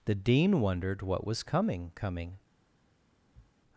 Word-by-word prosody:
The 105 - +1
dean 135 - +4
wondered 95 0 -2
what 95 +1 -3
was 110 +1 -2
coming 85 -1 -1
coming. 90 -1 -7
95 Hz, 110 wpm, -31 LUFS, 90-110 Hz, -, dean